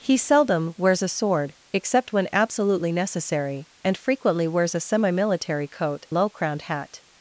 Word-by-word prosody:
He 265 Hz, 0 st, +4 dB
seldom 195 Hz, -, +3 dB
wears 185 Hz, +1 st, +3 dB
a -, -, 0 dB
sword, 180 Hz, -, 0 dB, 0.2 s
except 250 Hz, +6 st, +1 dB
when 195 Hz, -3 st, +1 dB
absolutely 200 Hz, -4 st, +1 dB
necessary, 160 Hz, -5 st, -2 dB
and 190 Hz, 0 st, +1 dB
frequently 195 Hz, -10 st, 0 dB
wears 175 Hz, +1 st, 0 dB
a 170 Hz, -, -1 dB
semi 210 Hz, +2 st, +1 dB
military 175 Hz, -6 st, -1 dB
coat 145 Hz, -1 st, -5 dB
low 195 Hz, +5 st, +2 dB
crowned 150 Hz, -6 st, -4 dB
hat. 150 Hz, -4 st, -7 dB
180 Hz, 160 wpm, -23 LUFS, 165-205 Hz, 0.2 s, He